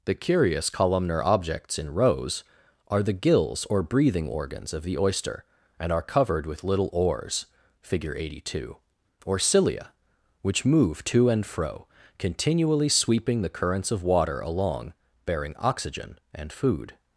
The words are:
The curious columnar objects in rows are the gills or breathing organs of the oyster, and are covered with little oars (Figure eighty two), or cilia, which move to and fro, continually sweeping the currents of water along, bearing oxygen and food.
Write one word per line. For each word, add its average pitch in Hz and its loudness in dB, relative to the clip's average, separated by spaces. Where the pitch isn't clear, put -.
The 95 0
curious 107 2
columnar 92 2
objects 90 0
in 73 -8
rows 85 0
are 104 0
the 98 -2
gills 95 2
or 98 0
breathing 95 2
organs 65 -8
of 78 -6
the 90 -4
oyster, - -2
and 85 -2
are 85 0
covered 80 0
with 76 -8
little 95 0
oars 87 -2
(Figure 82 -4
eighty 76 -8
two), 64 -8
or 95 0
cilia, - 2
which 98 -2
move 127 4
to 120 4
and 110 2
fro, 65 -6
continually 151 0
sweeping 117 2
the 82 -2
currents 92 -2
of 95 -2
water 80 2
along, 82 -4
bearing 76 -4
oxygen - -6
and 76 -10
food. 80 -2